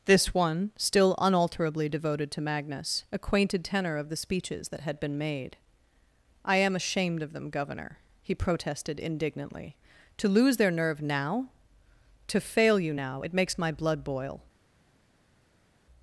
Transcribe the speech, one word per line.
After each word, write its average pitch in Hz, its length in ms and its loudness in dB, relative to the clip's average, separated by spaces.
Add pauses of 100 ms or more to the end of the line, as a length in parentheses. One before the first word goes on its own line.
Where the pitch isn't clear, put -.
This 190 280 6
one, 180 440 0
still 190 420 4
unalterably 170 680 2
devoted 147 440 -2
to 160 100 -8
Magnus, 147 680 -6
acquainted 202 520 0
tenor 180 340 -2
of 147 120 -6
the 160 60 -4
speeches - 540 -6
that - 120 -10
had 147 180 -6
been 147 160 -4
made. 147 420 -6 (840)
"I 190 140 2
am 190 180 4
ashamed 175 460 0
of 151 120 -8
them, 147 180 -8
Governor," 143 480 -6 (240)
he 190 100 -4
protested 160 680 -2
indignantly, 147 760 -6 (420)
"to - 100 0
lose 226 300 6
their 202 140 6
nerve 160 320 0
now! 147 480 -2 (760)
To 202 120 0
fail 220 380 4
you 156 160 -2
now! 135 300 -4
it 165 120 -6
makes 185 240 0
my 165 140 0
blood 156 340 -2
boil. 135 380 -6 (1600)